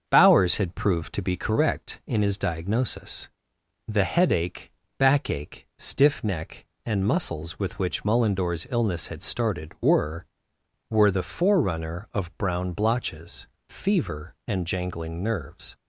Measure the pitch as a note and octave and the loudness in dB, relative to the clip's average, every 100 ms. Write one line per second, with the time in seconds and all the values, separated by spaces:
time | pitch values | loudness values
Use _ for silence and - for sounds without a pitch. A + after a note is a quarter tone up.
0 | _ C#3 F#3+ C#3+ F2+ - F#2 - G#2 E2+ | _ 6 8 6 4 0 -2 0 0 0
1 | E2 - F#2 F2 - A2 D#3 - - - | -2 -4 -2 -2 0 2 2 -2 -10 -14
2 | - A2+ G#2 G2+ F#2 E2 F2 A2 C3 - | -2 0 2 0 -2 -2 -2 0 0 -4
3 | - - - _ _ _ _ _ - G#2 | -8 -10 -10 _ _ _ _ _ -2 0
4 | F#2+ - F3 F#2 F2+ - - _ _ _ | 2 2 2 2 -2 -8 -20 _ _ _
5 | C3+ C#3+ - D2+ D2+ - _ - - - | 2 4 0 -4 -6 -14 _ -6 -6 4
6 | C#3+ - G#2+ E2+ - - _ _ - G#2 | 2 4 -4 -2 -6 -14 _ _ -4 0
7 | G2 E3 - D#2 E2 - F#2+ - F2+ - | 2 0 -2 -6 -8 -4 -4 -2 -4 -2
8 | - A#2+ A2+ F#2+ F2 F2 - A#2+ A2+ E2+ | 0 2 2 0 -2 -2 -2 0 0 0
9 | - E2 - - A#2 E2+ D#2 - B2+ E3 | -4 -2 -4 0 -2 -2 -8 -2 2 2
10 | D#2 E2 - _ _ _ _ _ _ A2 | 0 -6 -12 _ _ _ _ _ _ 4
11 | G#2 F#2+ - - F#3 G3+ G2+ E2 D#2+ E2+ | 4 4 -4 0 2 2 2 -2 -4 -6
12 | - G#2 F#2 _ F#2+ F2+ F2+ E2+ A2 A#2+ | -4 -4 -4 _ -2 0 -2 0 0 0
13 | - F2+ E2+ - - _ _ - - G3+ | -4 -8 -12 -14 -16 _ _ -4 0 0
14 | F#2 D2+ D#2+ _ - G2 E2+ F#2+ F2+ E2+ | 0 -6 -10 _ -4 -2 -2 -2 -4 -4
15 | E2 E2+ G#2 G2 C#2 - - - | -6 -4 -2 -4 -6 -12 -14 -14